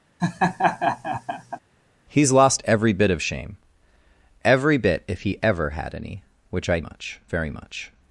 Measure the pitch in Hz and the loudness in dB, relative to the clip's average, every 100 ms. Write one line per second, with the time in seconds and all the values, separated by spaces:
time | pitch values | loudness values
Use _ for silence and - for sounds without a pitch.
0 | _ _ 175 - 180 - 180 - 160 - | _ _ -6 -2 -2 0 -2 0 -4 -4
1 | - - - - - - _ _ _ _ | -8 -8 -10 -14 -14 -18 _ _ _ _
2 | _ 139 139 131 135 - - 110 113 92 | _ 2 4 6 4 2 0 2 2 4
3 | 101 82 - 69 - 104 _ _ _ _ | 2 2 -4 -8 -12 -18 _ _ _ _
4 | _ _ _ _ 110 131 147 143 104 80 | _ _ _ _ 2 4 4 2 2 0
5 | - 92 101 90 110 87 73 78 71 82 | -4 -6 -4 0 0 0 -2 -4 -10 -10
6 | 76 95 _ _ _ 92 92 87 76 - | -12 -16 _ _ _ -6 -2 -2 -4 -14
7 | - - _ 87 78 - - - - _ | -16 -16 _ -4 -4 -8 -14 -16 -16 _
8 | _ | _